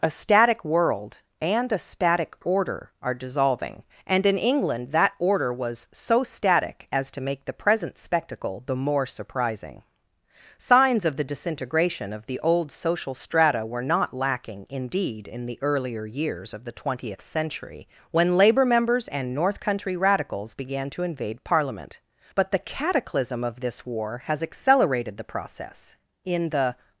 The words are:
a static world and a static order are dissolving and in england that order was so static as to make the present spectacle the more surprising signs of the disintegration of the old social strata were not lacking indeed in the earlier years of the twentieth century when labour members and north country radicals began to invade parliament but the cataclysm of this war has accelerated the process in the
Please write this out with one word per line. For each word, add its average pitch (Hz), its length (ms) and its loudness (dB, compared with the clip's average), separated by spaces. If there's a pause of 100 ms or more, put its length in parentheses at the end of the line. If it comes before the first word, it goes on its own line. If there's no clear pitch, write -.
a 160 60 0
static 220 560 4
world 147 560 0 (180)
and 220 320 -2
a 214 60 0
static 170 680 0
order 170 480 -2 (120)
are 127 100 -2
dissolving 127 720 -2 (240)
and 190 180 2
in 202 120 4
england 165 540 0
that 165 280 4
order 170 340 0
was 120 380 -4
so 233 320 2
static - 680 0
as 135 200 0
to 131 100 -6
make 135 240 -6
the - 160 -8
present 208 380 2
spectacle 120 680 -4
the 131 100 -2
more 139 300 0
surprising 107 760 -4 (760)
signs 247 480 4
of 143 120 2
the 139 120 -2
disintegration 143 840 -2
of 107 120 -10
the 127 140 -6
old 165 320 2
social 165 420 -2
strata 147 500 2
were 120 200 -4
not 165 300 0
lacking 127 580 -4
indeed 127 560 -4
in 120 180 -8
the 120 160 -8
earlier 127 460 -2
years 107 440 -4
of 113 140 -10
the 120 60 -8
twentieth - 500 -6
century 156 680 -4 (220)
when 175 280 4
labour 220 280 6
members 240 420 2
and 127 280 -4
north 180 240 0
country 196 380 -4
radicals 175 580 0
began 135 340 -4
to 175 140 -4
invade 127 400 -6
parliament 135 560 0 (340)
but - 180 0
the 185 140 0
cataclysm 156 800 -2
of 120 160 -4
this 123 260 -2
war 113 400 -4
has 156 160 -2
accelerated 143 760 2
the 110 140 -12
process - 640 -8 (300)
in 170 240 0
the 135 260 0 (240)